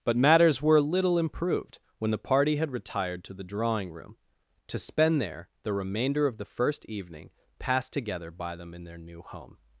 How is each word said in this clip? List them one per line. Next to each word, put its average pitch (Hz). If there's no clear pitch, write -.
But 120
matters 156
were 151
little 175
improved 165
when 107
the 107
party 143
had 147
retired 92
to 98
the 95
drawing 104
room, -
to 113
spend 160
there 82
the 107
remainder 110
of 120
the 101
first -
evening 87
passed 131
together 92
by 87
them 87
in 87
their 85
new 85
home. 85